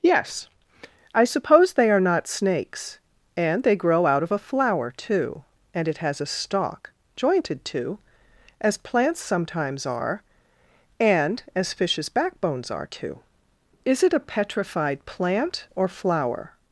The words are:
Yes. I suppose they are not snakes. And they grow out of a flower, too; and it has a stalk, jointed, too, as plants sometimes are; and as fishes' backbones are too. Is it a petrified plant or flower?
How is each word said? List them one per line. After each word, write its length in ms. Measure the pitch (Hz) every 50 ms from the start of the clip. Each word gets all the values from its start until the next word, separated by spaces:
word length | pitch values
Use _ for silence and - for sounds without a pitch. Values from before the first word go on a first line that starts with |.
Yes. 460 | - 339 349 - - - - - - _ _ _ _ _ _ _ - - _ _ _ _ -
I 100 | 226 233
suppose 500 | 247 - 294 - - 311 330 359 370 -
they 160 | - 240 220
are 100 | 208 196
not 280 | 190 180 175 160 -
snakes. 720 | - - - 202 190 180 143 - _ - - - - - _ _ _ _ _ _ _ _
And 280 | - 170 160 165 226 262
they 120 | 240 208
grow 300 | 175 175 170 165 170 175
out 160 | 147 139 139
of 120 | 160 165
a 80 | 202 202
flower, 500 | - - - 262 269 240 196 151 120 120
too; 540 | - - - - 214 185 135 120 - - - _ _ _ _ _
and 160 | _ 175 165
it 100 | 160 151
has 220 | - 165 147 143 -
a 60 | 143
stalk, 680 | - - - - - - 196 170 107 - - - - _ _ _ _ _
jointed, 480 | - - 277 381 370 - - 156 131 _
too, 360 | - - 139 120 127 196 - _ _ _ _ _ _ _ _ _ - _ _
as 180 | - 214 208
plants 420 | - _ - - 240 247 302 330 -
sometimes 680 | - - 208 175 170 - - 170 151 135 139 139 -
are; 380 | 135 123 120 127 120 170 208 _ _ _ _ _ _ _ _ _ _ _ _ _ _ _ _
and 440 | 233 214 190 165 143 156 220 254 - - _
as 160 | 180 190 -
fishes' 380 | - - 185 170 - - 147 -
backbones 600 | _ 240 320 370 - _ - 170 139 127 120 -
are 160 | 107 78 -
too. 320 | - - - - - - - _ _ _ _ _ _ _ _ _ _ _ _ _
Is 160 | 254 269 -
it 120 | 370 349 349
a 60 | 285
petrified 840 | - - - 214 202 208 - 214 196 - - 175 151 143 139 135 _
plant 640 | - - - 185 175 185 214 277 359 - - - _ _
or 120 | - 190
flower? 680 | 185 - - - 185 170 156 135 123 - - - - _ _ _ _